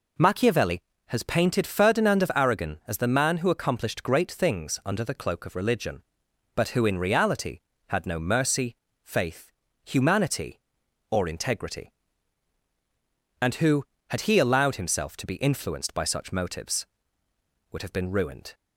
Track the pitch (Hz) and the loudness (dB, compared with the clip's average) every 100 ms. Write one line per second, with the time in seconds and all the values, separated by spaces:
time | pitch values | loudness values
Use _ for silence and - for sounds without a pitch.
0 | _ - 175 208 247 160 95 87 _ _ | _ 2 2 6 4 4 2 0 _ _
1 | _ 120 - 170 175 190 180 - 214 226 | _ -6 -2 0 2 0 -2 4 4 4
2 | 214 196 180 - 131 110 80 76 - 107 | 4 4 2 2 2 2 -4 -8 -8 -2
3 | 120 135 151 170 180 165 - 120 113 - | 2 2 2 2 0 0 -2 -2 -4 -6
4 | - 135 180 - 180 95 76 - 98 98 | 0 2 0 0 0 0 -6 -8 -4 -4
5 | 113 139 - 87 - 90 101 117 - 69 | -4 -4 -4 -4 -6 -4 -2 -2 -4 -10
6 | _ _ _ _ _ - 110 127 110 92 | _ _ _ _ _ -2 0 2 2 2
7 | 90 127 208 160 85 - _ _ _ 95 | 2 2 2 -2 -6 -12 _ _ _ -4
8 | 92 82 82 117 135 - 123 - _ _ | -2 -4 0 0 0 -2 -4 -8 _ _
9 | - 120 87 - - _ _ _ - 139 | -6 -4 -4 -8 -20 _ _ _ -4 0
10 | 139 208 170 - - - _ _ _ _ | 2 2 0 -4 -8 -12 _ _ _ _
11 | _ 107 87 82 - 110 82 - - _ | _ 0 0 -4 -4 -4 -6 -12 -14 _
12 | _ _ _ _ _ _ _ _ _ _ | _ _ _ _ _ _ _ _ _ _
13 | _ _ _ _ 123 - 160 147 - _ | _ _ _ _ -2 2 2 2 -2 _
14 | _ - - 214 123 131 139 131 87 - | _ -4 2 4 6 4 2 0 -2 -2
15 | 73 - - 92 139 139 - 73 - - | -4 -8 -8 -2 0 0 -4 -6 -4 -4
16 | 76 - - 92 87 - - - - _ | -2 -4 -4 -4 -4 -6 -6 -6 -6 _
17 | _ _ _ _ _ _ _ 82 95 98 | _ _ _ _ _ _ _ -10 -4 -4
18 | 92 98 80 65 - - _ | 0 0 0 -6 -18 -20 _